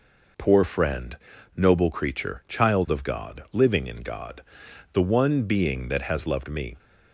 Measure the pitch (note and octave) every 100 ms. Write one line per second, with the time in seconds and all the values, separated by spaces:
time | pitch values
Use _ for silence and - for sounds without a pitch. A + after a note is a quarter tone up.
0 | _ _ _ - - G2+ F2+ - D#2 B1+
1 | B1 - - - - - F#2 F2 F2 -
2 | D2 C2+ G1+ G1+ _ - A2+ G2+ F2 D2
3 | C#2 A1+ G#1+ - - G#2 C3 G2 B1+ A#1
4 | A#1 A1 A#1+ - - - - - - G2
5 | F2+ A#2 C#3 D3 G#2 G2+ E2 C2 B1 C#2
6 | - D#2 D#2+ C#2 C#2 D2+ B1 B1 _ _
7 | _